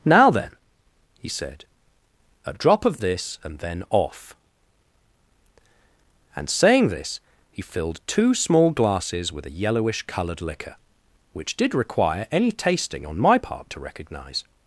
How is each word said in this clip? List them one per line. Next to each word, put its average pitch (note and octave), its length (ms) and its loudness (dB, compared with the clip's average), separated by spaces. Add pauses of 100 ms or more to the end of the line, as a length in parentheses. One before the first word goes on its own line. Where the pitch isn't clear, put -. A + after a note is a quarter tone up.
Now, G#3+ 280 8
then," - 200 -2 (640)
he - 120 -12
said," - 360 -10 (800)
a - 80 -8
drop G3 320 2
of G3+ 120 0
this, F2+ 460 -4
and D#2 160 -12
then E2+ 300 -6
off!" - 460 -2 (2000)
And C#2+ 140 -8
saying A3+ 400 4
this, C#2+ 300 -8 (320)
he - 100 -10
filled E2 460 -6
two A#3+ 260 2
small E3 380 4
glasses F2+ 600 -2
with D2+ 140 -12
a D2 60 -12
yellowish A2 540 -2
coloured E2+ 360 -6
liquor, - 360 -10 (560)
which - 240 -8
did B3+ 180 0
require G2+ 580 0
any A3 200 2
tasting A2 540 -2
on D#2 120 -8
my G3 200 6
part - 340 -6
to - 100 -12
recognize. C#2 640 -12 (220)